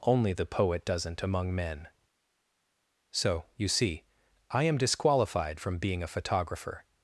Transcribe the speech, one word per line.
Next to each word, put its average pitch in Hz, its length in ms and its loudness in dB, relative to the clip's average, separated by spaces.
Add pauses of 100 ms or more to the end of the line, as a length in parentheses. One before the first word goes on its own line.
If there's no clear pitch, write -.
Only 120 300 4
the 90 120 0
poet 87 400 0
doesn't 85 360 -4
among 92 320 0
men. 82 340 -6 (1200)
So, 85 340 0 (120)
you 104 100 0
see, 90 360 0 (460)
I 131 140 0
am 156 140 2
disqualified 110 840 2
from 92 200 -4
being 90 240 -2
a 85 60 -4
photographer. - 800 -4 (180)